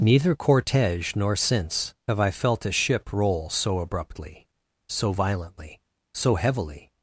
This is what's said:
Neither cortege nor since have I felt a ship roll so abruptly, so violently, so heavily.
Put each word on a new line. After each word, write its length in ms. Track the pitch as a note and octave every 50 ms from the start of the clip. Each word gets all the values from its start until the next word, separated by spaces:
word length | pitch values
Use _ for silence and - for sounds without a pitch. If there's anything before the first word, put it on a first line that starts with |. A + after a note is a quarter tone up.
Neither 340 | G#2+ A2 B2 C#3 D3 F3+ D#3+
cortege 800 | - - - C#3 C3 - - - C3+ B2 F#2 F2 E2+ E2 - -
nor 200 | G#2 G2+ G2+ G#2
since 580 | - - - B2+ G#2+ E2+ D#2+ - - - - - _ _
have 120 | - A2 G2+
I 120 | G#2 G2
felt 340 | - - - B2+ A#2 - -
a 60 | G2+
ship 420 | F#2 - - - C3 A2 _ - -
roll 380 | G2+ G#2 G2+ F#2 D#2+ D#2 D#2+
so 260 | - - - A2 F#2+
abruptly, 680 | F2+ E2+ E2+ - F2 E2+ _ - - D#2+ D#2 D#2 - _ _ _ _ _ _ _ _ _
so 260 | - - - A#2 G#2
violently, 680 | F#2 G2 F#2+ G2 G2+ F2+ E2+ E2+ _ - D2+ D2+ - _ _ _ _ _ _ _ _
so 220 | - - C3 A2
heavily. 560 | E2+ G2 B2+ C3+ A#2+ F2+ D2+ D2 C#2+ - _ _ _